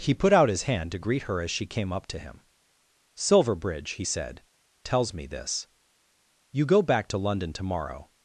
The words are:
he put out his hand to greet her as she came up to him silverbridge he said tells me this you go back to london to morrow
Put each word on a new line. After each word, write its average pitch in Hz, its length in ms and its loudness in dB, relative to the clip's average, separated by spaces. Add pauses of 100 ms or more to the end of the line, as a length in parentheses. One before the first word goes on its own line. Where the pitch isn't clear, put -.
he 139 140 2
put 196 180 4
out 160 160 8
his 95 140 -2
hand 85 300 -2
to 98 40 -6
greet 117 260 -2
her 92 180 -2
as 85 100 -4
she - 160 -4
came 95 260 -4
up 92 140 -6
to - 100 -10
him 76 240 -14 (720)
silverbridge 98 760 2
he 95 140 -8
said 67 380 -6 (420)
tells 123 300 0
me 73 140 -10
this - 400 -8 (840)
you 143 140 0
go 190 160 6
back 127 280 2
to 104 80 -2
london 95 360 -2
to - 80 -8
morrow 76 480 -6 (140)